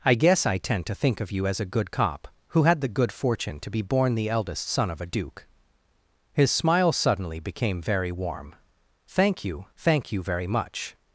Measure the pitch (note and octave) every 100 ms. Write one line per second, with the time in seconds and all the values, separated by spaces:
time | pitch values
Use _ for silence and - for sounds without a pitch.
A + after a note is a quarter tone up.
0 | C#3 A#2+ D#3 F3+ A#2+ F#2+ - G2+ E2+ G2+
1 | C#3 G#2+ G2 F#2+ F#2+ G2 F#2+ A#2 G2+ -
2 | G#2 C#2+ - _ _ E3 D3+ E3 C3+ G#2
3 | A#2 - C3 A2+ - D2+ - A2 G2 C3
4 | C3 A2+ G#2+ A2+ F#2+ D#2 - - G#2 D#2
5 | E2+ G2 F2 - - _ _ _ _ _
6 | _ _ _ - C#3 - E3 F3 F3+ -
7 | C#3 F#2+ F2+ D#2+ D#2 - A#2 F2+ D#2+ G2
8 | F2+ F2 F2+ D2+ D2 - _ _ _ _
9 | _ - G3+ F#3+ G2+ D2+ - _ - D#3
10 | - G2 F2+ F2+ F2+ A2+ E2+ - - -
11 | _